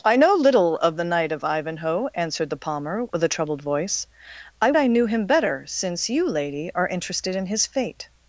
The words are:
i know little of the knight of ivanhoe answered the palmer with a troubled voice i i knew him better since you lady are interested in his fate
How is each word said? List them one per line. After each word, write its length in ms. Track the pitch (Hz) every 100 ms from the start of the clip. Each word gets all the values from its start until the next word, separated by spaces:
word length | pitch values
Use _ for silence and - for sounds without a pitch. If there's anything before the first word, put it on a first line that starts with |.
i 120 | 220
know 180 | 247 320
little 440 | 392 269 254 170 160
of 180 | 165 160
the 60 |
knight 280 | 170 170 160
of 120 | 156
ivanhoe 640 | 160 156 151 160 160 170 262
answered 340 | - 165 - 151
the 80 | 151
palmer 480 | - 147 147 202
with 180 | 240 170
a 40 | 165
troubled 340 | - 151 147
voice 460 | 143 143 185 - - _ - - - _
i 120 | 240 302
i 100 | 269
knew 220 | 233 233
him 180 | 226 196
better 400 | 311 208 139 139
since 440 | - 185 175 -
you 200 | 262 349
lady 400 | 156 143 143 170 -
are 120 | 180
interested 460 | 180 - 185 185
in 140 | 185 185
his 180 | 220 -
fate 440 | 269 220 - - _